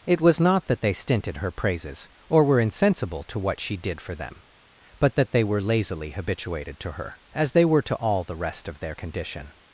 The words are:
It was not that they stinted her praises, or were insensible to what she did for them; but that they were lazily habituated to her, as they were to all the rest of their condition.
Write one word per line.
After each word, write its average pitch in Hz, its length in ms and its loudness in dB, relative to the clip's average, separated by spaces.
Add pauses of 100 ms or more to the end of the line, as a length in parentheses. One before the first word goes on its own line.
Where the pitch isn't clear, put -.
It 175 140 2
was 160 200 6
not 180 260 4
that - 160 0
they 104 120 2
stinted 98 440 -2
her 90 140 -4
praises, 82 580 -4 (180)
or 156 160 4
were 139 160 4
insensible 110 640 0
to - 160 -6
what 95 200 -2
she - 180 -4
did 87 240 -6
for 87 140 -8
them; 71 280 -12 (560)
but 139 160 4
that 135 160 2
they 120 120 4
were 104 180 0
lazily 95 500 -2
habituated 82 680 -6
to 78 140 -8
her, - 260 -10 (140)
as 147 180 -2
they 170 140 6
were 156 180 4
to - 120 -2
all 104 280 0
the 85 120 -8
rest 80 320 -6
of 76 120 -10
their 80 160 -6
condition. 78 600 -8 (200)